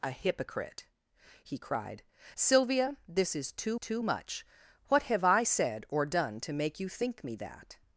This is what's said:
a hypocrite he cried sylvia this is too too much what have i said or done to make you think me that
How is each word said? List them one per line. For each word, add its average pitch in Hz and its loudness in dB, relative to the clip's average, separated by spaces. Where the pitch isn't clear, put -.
a 135 -4
hypocrite - -4
he - -8
cried 107 -6
sylvia 262 4
this 180 0
is 143 -4
too 226 -4
too 233 -4
much - -4
what 277 6
have 196 0
i 196 8
said 123 0
or 147 2
done 147 0
to 151 -6
make 151 -2
you 190 -4
think 240 -4
me 117 -6
that - -12